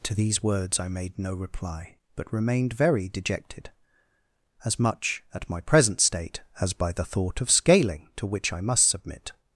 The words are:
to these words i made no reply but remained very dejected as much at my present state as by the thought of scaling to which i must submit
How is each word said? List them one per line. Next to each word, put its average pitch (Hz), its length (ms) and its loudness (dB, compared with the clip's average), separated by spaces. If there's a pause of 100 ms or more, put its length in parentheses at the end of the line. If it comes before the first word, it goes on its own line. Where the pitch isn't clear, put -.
to 104 120 -4
these 107 280 0
words 98 360 0
i 90 80 -6
made 90 320 -6
no 95 160 -4
reply 87 600 -8 (180)
but - 180 -8
remained 120 400 0
very 120 340 2
dejected - 640 -6 (960)
as 110 140 -2
much - 520 0
at - 180 -10
my 87 120 -6
present 127 400 4
state - 400 -2 (180)
as 92 140 0
by 87 180 0
the 87 140 -2
thought 92 340 -2
of 123 120 0
scaling 131 640 4
to - 100 -6
which 98 260 -4
i 87 100 -6
must 113 280 4
submit - 440 -6 (220)